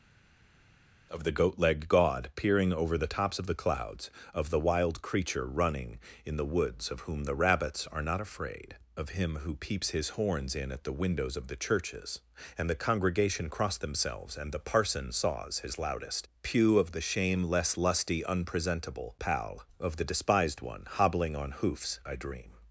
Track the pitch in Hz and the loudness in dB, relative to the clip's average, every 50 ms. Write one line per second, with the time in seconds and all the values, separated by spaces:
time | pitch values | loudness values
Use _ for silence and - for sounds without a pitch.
0 | _ _ _ - _ _ _ _ - _ _ _ - - - _ - _ - - | _ _ _ -20 _ _ _ _ -20 _ _ _ -20 -20 -20 _ -20 _ -20 -20
1 | - _ 85 85 78 82 76 - 87 92 - - 87 80 78 76 78 80 - 87 | -14 _ -10 -2 0 0 4 6 4 4 6 4 4 4 4 2 2 6 8 8
2 | 87 76 65 64 64 - - - - 104 98 101 95 92 87 78 82 80 82 78 | 8 6 4 -2 -6 -8 -8 -2 2 4 4 6 4 4 2 2 2 0 2 0
3 | 80 - - - 98 98 - - 90 92 85 - - 90 76 64 58 53 50 - | 0 -2 0 -2 0 0 -2 -4 -4 -4 -4 0 0 0 0 0 -4 -8 -10 -12
4 | - - - - - - - 85 76 76 82 76 76 87 85 87 87 85 80 - | -14 -16 -16 -20 -20 -8 -4 -4 -2 2 2 2 4 4 4 4 2 2 0 -4
5 | - - - 101 87 - - 69 64 65 65 78 87 85 76 69 62 58 58 60 | -6 -2 -2 0 0 0 -2 -4 -4 -2 0 2 2 2 2 -2 -6 -8 -12 -14
6 | - - - - _ 71 76 73 73 71 80 87 78 62 60 - - - - 64 | -18 -20 -20 -14 _ -6 -2 -2 -2 0 2 2 2 0 -2 -8 -8 -8 -6 -8
7 | - - 80 73 71 71 69 69 87 92 90 80 78 71 - - - - - 78 | -6 -6 -6 -4 -2 -4 0 2 4 4 4 2 0 -4 -4 -8 -8 -6 -6 -4
8 | 76 80 85 95 104 - - - 76 64 - - - - - - - _ _ - | -2 -2 -2 -2 -4 -8 -8 -8 -8 -8 -8 -12 -14 -16 -18 -20 -20 _ _ -8
9 | 78 - - 95 92 82 78 76 71 82 76 71 - - 107 92 - - - 80 | -8 -6 -2 -2 -2 -2 -2 -4 -4 -6 -6 -6 -4 -4 -4 -2 -2 0 0 0
10 | 76 - - - 107 101 87 73 67 65 69 76 67 67 65 62 _ 73 67 71 | -2 -2 -2 0 0 0 0 0 -2 -4 -4 -4 -4 -4 -6 -6 _ -6 -4 0
11 | 92 92 87 73 67 65 67 73 64 65 71 - - - 113 95 - - - - | 0 0 2 0 -2 -2 -4 -6 -6 -8 -8 -8 0 0 0 0 0 -4 -12 -10
12 | - - - - _ _ _ - - - - - 85 82 82 - - - 113 104 | -10 -10 -10 -10 _ _ _ -18 -18 -14 -6 -4 -2 -2 -2 0 2 2 2 4
13 | 87 92 87 107 104 98 - - 85 78 - - 110 101 - - - 76 71 - | 2 2 4 4 2 2 0 -2 -4 -6 -2 -2 0 0 0 -4 -4 -4 -2 -2
14 | - - 58 50 50 - - - 73 73 71 - - - - 113 104 - - 76 | -2 -2 -4 -6 -10 -12 -10 -8 -6 -6 -6 -6 -6 2 4 4 4 4 -2 -2
15 | 67 64 62 - - 90 71 55 50 - - - - 64 - - 80 73 65 - | -4 -2 -2 0 0 0 0 -2 -6 -6 -6 -6 -6 -6 -6 -4 -4 -4 -4 -4
16 | - - - - - _ _ _ - - - 120 113 110 110 104 90 85 - 82 | -6 -6 -6 -6 -6 _ _ _ -8 0 4 6 6 8 8 6 6 4 -2 -6
17 | - - - 107 95 92 92 92 90 82 87 87 85 - - 87 87 90 90 - | -4 -2 0 0 2 2 2 2 2 2 2 2 2 2 0 2 2 4 4 2
18 | - - 87 80 - - 92 90 85 85 - - 80 90 85 82 - - - - | 2 0 0 -2 0 0 -2 -2 -2 -2 -2 -2 0 0 -2 -2 -4 -8 -8 -8
19 | 60 55 - _ - 87 76 62 55 50 50 - - _ - _ - 87 80 82 | -10 -10 -10 _ -2 -2 -2 -2 -2 -6 -10 -14 -16 _ -10 _ -4 -4 -2 -2
20 | 82 - 90 - - - 104 98 90 78 - - - 62 53 50 50 - - - | -4 -2 -2 0 4 4 6 6 4 2 0 -4 -8 -8 -8 -10 -12 -10 2 4
21 | 98 92 82 87 85 80 76 71 71 69 71 - - 95 - - - - - - | 4 4 6 2 0 0 0 -4 -4 -6 -4 0 0 0 0 -2 -6 -6 -8 -8
22 | - - 71 64 - 69 65 62 60 - - - - - | -8 -8 -8 -6 -6 -8 -8 -10 -14 -18 -20 -20 -20 -20